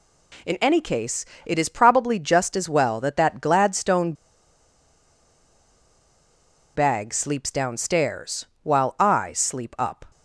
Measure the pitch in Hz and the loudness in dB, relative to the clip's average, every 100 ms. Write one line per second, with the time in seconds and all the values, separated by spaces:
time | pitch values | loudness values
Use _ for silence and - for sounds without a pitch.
0 | _ _ _ - - 180 254 339 - 117 | _ _ _ -16 -8 -2 2 2 0 -4
1 | 117 - - - - 160 156 - 240 254 | -4 -8 -10 -18 -4 -2 -2 6 6 6
2 | 240 220 147 170 - 196 170 151 127 113 | 0 -4 2 2 2 -4 0 2 2 0
3 | 135 - 156 127 151 180 202 190 - 180 | -2 0 0 0 2 4 4 0 0 0
4 | 170 151 _ _ _ _ _ _ _ _ | 0 -6 _ _ _ _ _ _ _ _
5 | _ _ _ _ _ _ _ _ _ _ | _ _ _ _ _ _ _ _ _ _
6 | _ _ _ _ _ _ _ - 143 113 | _ _ _ _ _ _ _ -2 0 0
7 | 110 - 143 143 - 143 131 117 - 170 | -6 -8 -6 -6 -4 -4 -4 -6 -2 0
8 | 135 92 - - - _ 156 139 131 - | 0 -4 -10 -12 -12 _ 0 0 0 0
9 | 202 147 92 - - 131 117 - 113 - | 2 2 -2 -6 -4 -6 -10 -6 -8 -8
10 | - _ | -20 _